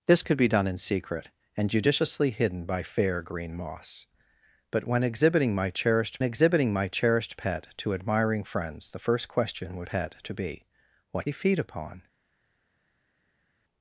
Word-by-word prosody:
This 175 Hz, 0 st, +9 dB
could 160 Hz, -, +1 dB
be 125 Hz, -2 st, +5 dB
done 100 Hz, -3 st, +3 dB
in 90 Hz, -1 st, -4 dB
secret, 95 Hz, 0 st, +2 dB, 0.3 s
and 105 Hz, -1 st, 0 dB
judiciously 145 Hz, +5 st, +3 dB
hidden 100 Hz, -6 st, -2 dB
by 90 Hz, -1 st, -3 dB
fair, 95 Hz, -3 st, -1 dB
green 85 Hz, 0 st, -8 dB
moss; 85 Hz, -2 st, -6 dB, 0.6 s
but -, -, -2 dB
when 120 Hz, 0 st, +1 dB
exhibiting 135 Hz, -, +4 dB
my 95 Hz, -1 st, -1 dB
cherished 115 Hz, +5 st, 0 dB
exhibiting 140 Hz, -, +4 dB
my 95 Hz, 0 st, 0 dB
cherished 115 Hz, +4 st, +1 dB
pet -, -, -5 dB
to 105 Hz, -, -2 dB
admiring 110 Hz, +3 st, 0 dB
friends 85 Hz, -6 st, -3 dB
the -, -, -12 dB
first 120 Hz, +1 st, +1 dB
question 90 Hz, +1 st, -3 dB
was 90 Hz, 0 st, -10 dB
pet -, -, -5 dB
to -, -, -9 dB
be, -, -, -7 dB, 0.5 s
"What -, -, -5 dB
he 145 Hz, -, -2 dB
feed 190 Hz, +6 st, +1 dB
upon?" -, -, -8 dB
110 Hz, 155 wpm, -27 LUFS, 95-125 Hz, 0.6 s, This